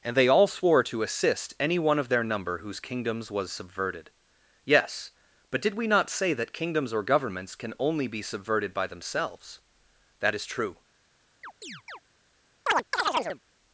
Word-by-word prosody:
And 120 +2 -5
they 130 -1 +8
all 200 +10 +8
swore 175 -3 +4
to 115 -2 -3
assist 105 - 0
any 160 +5 +2
one 155 -3 +3
of 135 -4 -3
their 120 -1 +3
number 95 -6 -3
whose 105 -2 -9
kingdoms 115 -3 -5
was 100 -3 -4
subverted. 95 +1 -6 0.5
'Yes.' - - +3 0.4
But - - -2
did 210 0 0
we 235 +1 -2
not 205 -4 +4
say 190 -4 +1
that 115 -5 -5
kingdoms 155 -7 -2
or 110 -1 0
governments 95 -7 0
can 115 -2 -9
only 145 +1 0
be 110 -3 -7
subverted 105 0 -3
by - - -1
themselves? - - -6 0.6
'That - - +2
is - - -5
true.' - - -5
120 Hz, 150 wpm, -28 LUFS, 105-155 Hz, 0.6 s, they